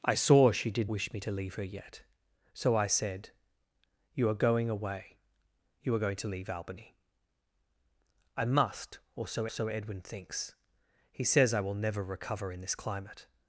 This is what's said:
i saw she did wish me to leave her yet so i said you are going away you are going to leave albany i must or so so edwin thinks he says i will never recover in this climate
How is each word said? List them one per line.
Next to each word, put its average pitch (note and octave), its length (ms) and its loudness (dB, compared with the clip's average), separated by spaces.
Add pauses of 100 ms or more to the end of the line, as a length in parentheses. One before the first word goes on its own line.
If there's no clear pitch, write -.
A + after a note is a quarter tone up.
i A#2 120 2
saw C#3 360 8
she G#2+ 200 -2
did G#2 180 0
wish G#2+ 260 -4
me G#2 80 -6
to G#2+ 120 -4
leave G2 220 -4
her G#2 100 -6
yet F#2+ 380 -12 (500)
so B2 220 2
i G#2 140 2
said G2 420 -2 (880)
you A#2+ 120 2
are G#2+ 60 2
going A#2 360 2
away G2 480 -6 (640)
you B2 120 2
are A2 60 2
going G2+ 160 0
to A2+ 120 -6
leave F#2+ 220 -6
albany F2+ 460 -10 (1400)
i A#2+ 100 0
must B2+ 520 0 (160)
or A2+ 140 -6
so A2 220 -4
so A2 180 -4
edwin G#2+ 340 -6
thinks - 540 -10 (560)
he - 140 -4
says B2+ 280 6
i A2 60 2
will G2 160 -2
never G#2 260 -2
recover F#2+ 480 -6
in F2+ 120 -8
this F2+ 140 -6
climate G2 520 -8 (220)